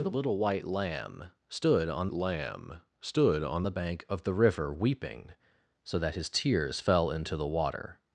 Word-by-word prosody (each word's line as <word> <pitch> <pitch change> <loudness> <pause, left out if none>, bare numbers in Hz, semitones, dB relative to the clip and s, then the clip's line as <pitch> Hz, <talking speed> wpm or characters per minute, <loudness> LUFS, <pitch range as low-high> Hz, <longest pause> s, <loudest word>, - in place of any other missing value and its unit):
The 195 - 0
little 135 - -1
white 100 -3 +1
lamb 95 -3 -4 0.2
stood 80 - +3
on 90 +3 -2
lamb 90 -3 -4 0.2
stood 75 - +3
on 85 +4 -2
the 100 - 0
bank 85 -2 -5
of 100 -3 -4
the 95 - 0
river 95 -9 +3
weeping, 125 - -2 0.5
so - - -2
that - - -2
his - - -4
tears - - +1
fell 85 -2 +4
into 80 0 -4
the 75 -2 -2
water. 75 -2 -3
90 Hz, 170 wpm, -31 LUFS, 80-100 Hz, 0.5 s, fell